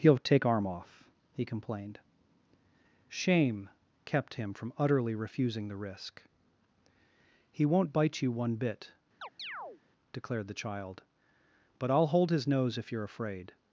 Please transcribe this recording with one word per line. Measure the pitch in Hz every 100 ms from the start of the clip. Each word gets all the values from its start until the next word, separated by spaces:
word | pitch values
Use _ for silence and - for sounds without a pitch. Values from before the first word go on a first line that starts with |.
"He'll | 156 131
take | - 139 127
arm | 113
off," | 98 87 - - - _ _
he | -
complained. | 120 110 - 104 101 101 _ _ _ _ _ _ _ _ _ _ _
Shame | - - 175 135 104 98 _ _ _
kept | - 147 -
him | - 104
from | 101 117
utterly | - 147 139 117
refusing | 110 110 - 123 110 104
the |
risk. | 98 101 95 - - _ _ _ _ _ _ _ _ _ _ _ _ _
"He | - 147
won't | 180 175
bite | 156 156 -
you | 131
one | 117 120
bit," | 113 120 101 - _ _ _ - - - 1077 622 415 _ _ _
declared | 123 - 117 101
the |
child. | 104 113 101 95 95 _ _ _ _ _ _ _ _
"But | 127
I'll | 139 160
hold | 175 175
his | 165 131
nose | 135 127 117
if | -
you're | 113
afraid." | 104 - 110 95 92 _ _